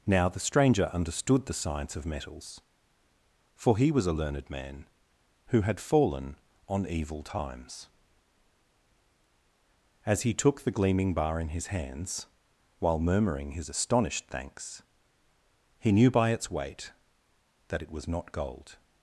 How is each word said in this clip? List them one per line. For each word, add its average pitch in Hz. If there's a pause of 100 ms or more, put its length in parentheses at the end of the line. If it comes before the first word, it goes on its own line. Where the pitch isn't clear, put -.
Now 92
the -
stranger 123
understood 87
the -
science 73
of 73
metals, 76 (920)
for 117
he 139
was 120
a 85
learned 73
man 69 (640)
who 113
had 101
fallen 71 (320)
on 98
evil 78
times. 64 (2250)
As 104
he 120
took -
the -
gleaming 95
bar 80
in 82
his 80
hands, 76 (520)
while 82
murmuring 82
his 78
astonished -
thanks, - (960)
he 110
knew 113
by 113
its 113
weight 73 (760)
that 78
it 78
was 78
not 85
gold. 65 (260)